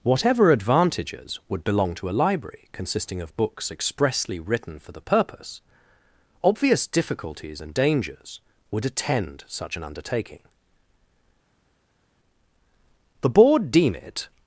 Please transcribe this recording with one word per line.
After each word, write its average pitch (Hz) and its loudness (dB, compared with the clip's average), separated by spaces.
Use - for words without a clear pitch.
Whatever 208 4
advantages 127 0
would 92 -6
belong 101 2
to 92 -6
a 95 -2
library 165 -2
consisting 92 -6
of 80 -10
books - -2
expressly - -4
written 85 -6
for - -18
the - -18
purpose, - -2
obvious 214 2
difficulties 78 -6
and 78 -14
dangers 135 0
would 107 -4
attend 104 -4
such - -10
an 85 -8
undertaking. 78 -8
The 131 2
Board 220 6
deem 131 4
it - -12